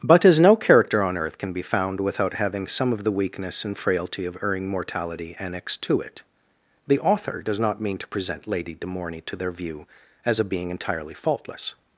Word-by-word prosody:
But, 170 +4 +8
as 175 -4 +10
no 190 +6 +10
character 105 - +6
on 90 -1 -1
earth 80 -2 -4
can 95 -2 -6
be 90 - -4
found 95 +1 -2
without 100 -1 -1
having 100 -2 -2
some 130 -2 +3
of 105 -4 -3
the 110 - +1
weakness 95 -2 -2
and 100 -2 -6
frailty 90 +1 -2
of 90 +1 -7
erring 95 -2 -2
mortality 85 -3 -6
annexed 90 -2 -3
to - - +2
it, - - -11 0.6
the 140 0 +3
author 205 +5 0
does 105 -1 -3
not 110 -1 0
mean 100 -3 -3
to - - -9
present 95 -2 -5
Lady 85 -1 -4
de 85 - -10
Morney 85 -3 -7
to - - -7
their 90 -1 -4
view 85 -4 -9 0.4
as 115 -2 +3
a 110 - +2
being 90 -2 -4
entirely 90 - -5
faultless. - - -4
95 Hz, 205 wpm, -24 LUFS, 90-105 Hz, 0.6 s, as